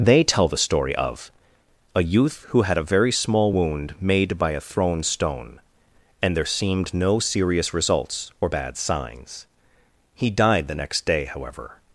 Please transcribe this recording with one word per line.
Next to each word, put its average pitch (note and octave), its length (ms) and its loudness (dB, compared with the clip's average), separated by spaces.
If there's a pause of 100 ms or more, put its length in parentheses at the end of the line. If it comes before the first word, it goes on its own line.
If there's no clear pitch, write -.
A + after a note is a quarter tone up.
They B2+ 200 8
tell G2 240 2
the - 100 -2
story C#2+ 380 0
of B1+ 360 -6 (600)
"a F#2+ 80 2
youth G#2+ 460 2
who A#2+ 160 4
had F#2 120 0
a E2 60 0
very G2 300 2
small G#2+ 420 2
wound D#2 480 -2
made F#2+ 400 2
by D#2+ 140 0
a D2 80 -6
thrown F2 420 0
stone B1+ 560 -4 (640)
and F2+ 140 0
there D#2 80 0
seemed F#2+ 480 -2
no F#2+ 260 0
serious F2+ 540 0
results D#2+ 680 -2
or E2 100 0
bad C#2+ 300 -6
signs. B1 720 -6 (680)
He B2 140 -2
died G#2 400 2
the D2+ 60 -6
next D2 320 -6
day, D#2 180 2
however. - 540 -12 (160)